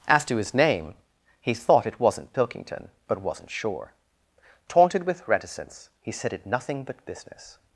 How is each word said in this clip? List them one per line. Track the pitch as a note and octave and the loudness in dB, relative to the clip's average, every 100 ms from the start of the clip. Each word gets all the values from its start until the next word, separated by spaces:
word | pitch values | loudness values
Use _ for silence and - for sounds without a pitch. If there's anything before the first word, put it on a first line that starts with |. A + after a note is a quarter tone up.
| - | 4
As | D3 | 2
to | - A#2 | 4 -2
his | G2+ | 0
name, | B2 D#3 G2 D#2 - _ _ _ _ | 2 2 2 -6 -18 _ _ _ _
he | - | -6
thought | A2+ - C#3+ | -2 4 4
it | A2 - | 4 2
wasn't | A#2 F2 D2 | 0 0 -8
Pilkington, | - A#2+ - - - - _ - | -2 -2 -4 -12 -14 -14 _ -6
but | G2+ | -4
wasn't | F#2 - E2+ | -4 -8 -12
sure. | - A2 D#2 - _ _ _ _ _ _ _ _ | -8 -6 -8 -12 _ _ _ _ _ _ _ _
Taunted | F3 F3 F#3+ | 6 6 4
with | F3 F3 - | -2 -6 0
reticence, | G2 F#2 - D2 - - _ | 0 0 -12 -14 -16 -20 _
he | - | -10
said | - B2 | -6 -6
it | F#2+ | -6
nothing | G2+ B2 - C#3 | -4 -4 -4 -8
but | C3 - | -8 -14
business. | - F2+ - - - - _ | -12 -14 -16 -20 -20 -20 _